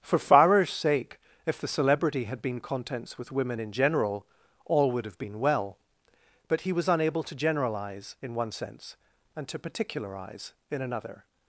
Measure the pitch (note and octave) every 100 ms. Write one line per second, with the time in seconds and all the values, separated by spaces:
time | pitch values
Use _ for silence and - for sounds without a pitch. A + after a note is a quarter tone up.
0 | - E3 - C#3 E3+ G3+ F3+ - D#3 D3
1 | - - _ _ - - C#3+ - C3+ D3
2 | D#3+ C#3+ G#2+ B2 C3 B2 - C3+ A#2+ B2
3 | - - A#2+ C3+ B2+ A#2 A2 G#2 C#3 D#3+
4 | G#2+ G2+ - _ _ _ - D#3 C#3 B2
5 | G#2+ - G#2+ G#2+ C#3 C#3 G2+ - _ _
6 | _ _ _ _ _ D#3+ F#3+ F3 E3+ E3
7 | D#3+ D#3 - C3+ D#3 D#3 B2 G#2 G2+ G2
8 | G2+ - C3 A#2 A2+ - - A2 - -
9 | _ _ _ - C3+ D#3 E3 - A3 -
10 | G2+ G2 F#2+ G#2 - _ _ C#3 B2+ A#2+
11 | A2+ - _ _